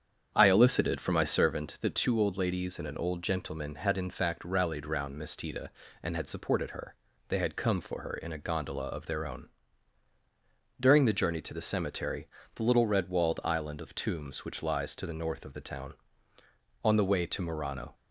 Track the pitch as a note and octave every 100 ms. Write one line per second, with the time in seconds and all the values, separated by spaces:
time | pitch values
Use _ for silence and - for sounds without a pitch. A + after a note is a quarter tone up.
0 | _ _ _ - G#2 G2 B2 - - -
1 | - E2+ D#2+ - D#2+ D2+ D2+ - G#2 -
2 | - A2+ G2+ F#2+ F2+ F#2 F2+ - D#2 C#2+
3 | F2 F2 F2 F#2+ - D#2+ D2 D2+ G2+ F#2+
4 | F2+ - F2 E2 F2 F#2 F2 D2+ D2+ D2
5 | C#2+ C#2+ D2+ - D#2+ C2+ C#2+ - - -
6 | C#2+ D#2+ D2+ - - A#2+ - - - -
7 | _ _ _ G2 F2 - A#2+ F#2+ - -
8 | - - E2 D#2 D#2+ E2 D2+ C#2 C2+ D2
9 | D2+ D#2+ D#2 C2 C2+ _ _ _ _ _
10 | _ _ _ _ _ _ _ - B2+ D3
11 | B2+ G2 F2 E2 - D#2+ - G2 D#2 -
12 | D2 C#2+ D2 - - - A2+ A#2+ A2+ G2+
13 | F2+ F2+ E2 E2 E2 E2 D2+ D2+ D#2+ -
14 | - E2+ C#2+ - - - D#2+ D2 D2 -
15 | E2 D#2+ E2 D#2 - C#2+ - C#2 C#2 -
16 | _ _ _ - _ _ _ _ A2 G#2+
17 | F#2+ F#2+ E2+ - E2+ D#2 C#2+ C2+ B1 -
18 | _